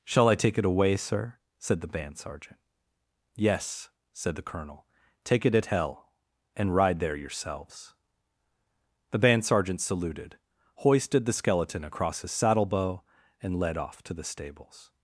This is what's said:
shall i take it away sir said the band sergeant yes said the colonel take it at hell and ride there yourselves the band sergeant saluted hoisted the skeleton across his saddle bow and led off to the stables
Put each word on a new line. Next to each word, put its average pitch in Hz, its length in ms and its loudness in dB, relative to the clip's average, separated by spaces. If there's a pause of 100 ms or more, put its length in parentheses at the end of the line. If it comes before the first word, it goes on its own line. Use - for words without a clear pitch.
shall 120 240 6
i 110 80 8
take 107 220 2
it 104 80 0
away 98 320 4
sir 110 400 -6 (220)
said 90 220 -2
the 85 60 -10
band 76 300 -10
sergeant - 400 -14 (800)
yes - 540 -2 (240)
said 80 240 -6
the - 60 -10
colonel 73 440 -12 (380)
take 123 220 0
it 117 80 4
at 110 120 4
hell 80 460 -4 (440)
and 98 180 0
ride 90 260 4
there 78 160 -2
yourselves 71 800 -12 (1160)
the 113 60 -2
band 117 260 6
sergeant 95 360 2
saluted 87 580 -6 (380)
hoisted 135 500 4
the 117 60 2
skeleton 87 520 0
across 82 380 -4
his 87 100 -10
saddle 110 340 2
bow 92 360 -2 (400)
and 92 160 -2
led 82 200 -2
off 69 260 -10
to - 100 -10
the 80 100 -10
stables - 680 -14 (120)